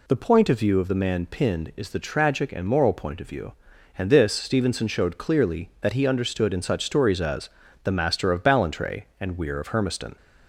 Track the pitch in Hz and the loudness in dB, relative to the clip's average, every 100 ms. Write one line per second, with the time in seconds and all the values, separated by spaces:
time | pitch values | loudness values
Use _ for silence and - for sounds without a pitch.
0 | - 127 - 226 220 123 104 95 90 95 | 0 -2 4 4 6 2 4 2 2 0
1 | 95 90 87 - 127 85 78 - - - | 0 0 -4 -2 -2 0 -6 -10 -8 -8
2 | - 151 151 135 139 - 90 139 123 90 | -4 0 0 0 -6 -4 -2 2 2 0
3 | 78 - - 69 50 - - - - - | -8 -10 -10 -10 -10 -14 -20 -20 -18 -6
4 | 95 143 107 - - 131 123 117 110 - | 4 6 6 0 0 0 2 0 -4 0
5 | 90 - - 156 101 80 87 _ 104 120 | -2 -2 -2 2 2 -2 -8 _ -2 0
6 | 135 131 120 - 107 92 - 90 - 151 | 0 0 -4 -2 -2 -2 -4 -4 -2 2
7 | 123 87 80 65 - _ - _ - 92 | 2 2 -2 -4 -10 _ -20 _ -4 0
8 | 85 - 98 87 139 135 85 - - 50 | -2 0 0 2 2 4 2 -2 -6 -8
9 | - _ 95 87 78 71 78 113 98 - | -12 _ -8 -4 -4 -4 -2 -2 -2 -4
10 | 57 - _ _ | -10 -14 _ _